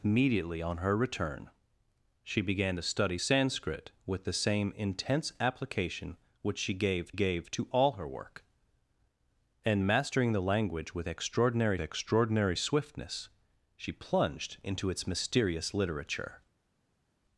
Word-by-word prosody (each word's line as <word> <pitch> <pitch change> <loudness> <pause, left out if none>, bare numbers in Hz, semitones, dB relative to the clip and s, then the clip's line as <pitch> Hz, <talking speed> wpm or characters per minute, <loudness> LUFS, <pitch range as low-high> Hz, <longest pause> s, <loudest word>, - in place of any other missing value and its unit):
Immediately 105 -8 +3
on 85 +1 -3
her 100 +3 +2
return 105 - -2 0.7
she - - 0
began 95 -2 +1
to 85 - -5
study 90 +1 +1
Sanskrit 135 +7 +1
with 95 0 -4
the 90 - -2
same 105 +1 +2
intense 110 - -1
application 120 -7 -2 0.2
which 105 0 -3
she 105 - 0
gave 95 -3 -1
gave 90 -4 -1
to - - -3
all 135 +3 +5
her - - -8
work, - - -12 1.2
and 100 -4 +3
mastering 125 +2 +3
the 100 -3 +1
language 95 -5 0
with 85 -1 -4
extraordinary 115 +3 +2
extraordinary 110 +2 +2
swiftness, 150 - -2 0.5
she - - -7
plunged - - -1
into 95 0 -3
its 90 - -3
mysterious 90 -1 +1
literature. 85 -8 -3
100 Hz, 125 wpm, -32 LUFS, 90-115 Hz, 1.2 s, all